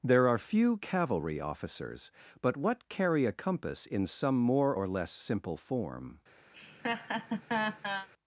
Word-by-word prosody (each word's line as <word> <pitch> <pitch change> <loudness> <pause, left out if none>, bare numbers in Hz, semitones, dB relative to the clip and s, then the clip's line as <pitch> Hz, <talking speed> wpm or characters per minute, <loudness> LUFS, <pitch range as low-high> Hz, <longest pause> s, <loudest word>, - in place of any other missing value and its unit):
There 125 -1 +7
are 120 -2 +5
few 230 +2 +3
cavalry 170 - -1
officers 70 -4 -8 0.3
but 125 +1 +2
what 220 - -1
carry 165 -8 +3
a - - +2
compass 185 -4 -4
in 100 -5 -1
some 135 +5 +1
more 135 +3 +4
or 95 -7 -1
less 95 -2 -3
simple - - -4
form. 65 0 -6
125 Hz, 125 wpm, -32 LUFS, -, 0.3 s, There